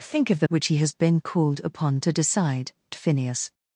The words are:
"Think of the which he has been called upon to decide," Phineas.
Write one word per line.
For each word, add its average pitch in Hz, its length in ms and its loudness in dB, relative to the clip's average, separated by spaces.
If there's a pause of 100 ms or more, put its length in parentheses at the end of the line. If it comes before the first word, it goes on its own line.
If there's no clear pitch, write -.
"Think 294 300 0
of 160 80 2
the 160 80 2
which 160 200 0
he 156 100 2
has 151 160 0
been 165 260 2
called 151 460 0
upon 139 340 -2
to 160 140 0
decide," 151 580 -2 (240)
Phineas. 131 560 -2 (240)